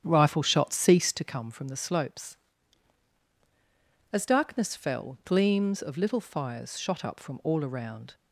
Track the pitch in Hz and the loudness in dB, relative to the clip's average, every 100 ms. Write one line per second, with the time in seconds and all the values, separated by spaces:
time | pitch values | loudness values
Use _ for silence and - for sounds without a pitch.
0 | - 160 147 160 139 156 - - - 180 | 4 6 6 4 2 2 0 2 6 6
1 | - - 160 135 113 - 135 135 - 175 | 4 -4 -8 -8 -10 -10 -10 -8 -4 -2
2 | 135 - - - _ _ _ _ _ _ | -4 -10 -16 -18 _ _ _ _ _ _
3 | _ _ _ _ _ _ _ _ _ _ | _ _ _ _ _ _ _ _ _ _
4 | _ 208 - 262 302 - 208 - 147 120 | _ -4 2 2 2 -2 -4 -4 -4 -4
5 | - 131 - 180 202 202 202 196 - 139 | -8 -14 0 4 4 4 0 -2 -6 -2
6 | 208 240 - 156 131 120 123 - - 180 | -2 -2 -4 -4 -4 -6 -10 -6 -4 -2
7 | 113 - - 135 156 160 139 127 113 110 | -4 -8 -12 -6 -2 -2 -2 -6 -8 -10
8 | 120 - _ | -16 -20 _